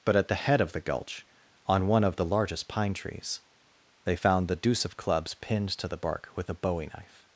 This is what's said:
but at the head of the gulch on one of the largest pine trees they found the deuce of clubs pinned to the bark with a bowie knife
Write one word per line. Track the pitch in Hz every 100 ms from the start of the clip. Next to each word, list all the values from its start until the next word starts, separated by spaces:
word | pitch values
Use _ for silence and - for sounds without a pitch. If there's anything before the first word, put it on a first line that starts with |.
but | -
at | 101 95
the |
head | 98 - 139
of | 87
the | 82
gulch | - 65 - - - _ _ _
on | - 95 95
one | 110
of | 101
the | -
largest | 85 101 104 82 -
pine | - 104
trees | 95 - - - - _ _ _ _ _ _
they | -
found | 87 98 92 87
the |
deuce | 87 120 120
of | - -
clubs | - 80 80
pinned | - - 110 98
to | - 87
the | 80
bark | 82 80 -
with | - 90
a |
bowie | 85 95 87 76
knife | - - - _